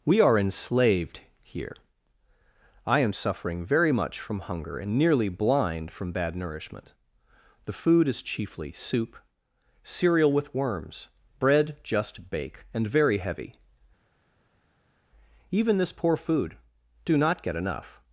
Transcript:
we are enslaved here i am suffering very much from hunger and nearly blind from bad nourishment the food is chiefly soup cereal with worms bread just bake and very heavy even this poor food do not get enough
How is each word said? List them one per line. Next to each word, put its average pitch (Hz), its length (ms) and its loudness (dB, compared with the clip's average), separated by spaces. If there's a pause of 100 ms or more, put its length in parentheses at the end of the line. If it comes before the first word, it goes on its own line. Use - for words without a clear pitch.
we 185 160 4
are 127 200 6
enslaved 98 800 0 (240)
here - 320 -10 (1120)
i 127 140 2
am 110 120 2
suffering 87 500 -4
very 151 280 2
much 101 280 0
from 104 220 -6
hunger 80 380 -8
and 104 200 -2
nearly 143 300 4
blind 92 640 -2
from 90 220 -8
bad 85 200 -4
nourishment 78 600 -10 (720)
the 104 80 -8
food 165 340 4
is 123 140 -4
chiefly 85 500 -8
soup - 460 -4 (680)
cereal 165 480 2
with 143 220 -2
worms 120 540 -4 (300)
bread 147 460 4
just - 460 -4
bake 71 420 -8
and 113 160 -2
very 127 300 2
heavy 90 380 -6 (2000)
even 214 260 2
this 180 140 0
poor 165 240 2
food 143 400 0 (480)
do 160 140 2
not 156 260 2
get 82 140 -2
enough 87 420 -6 (140)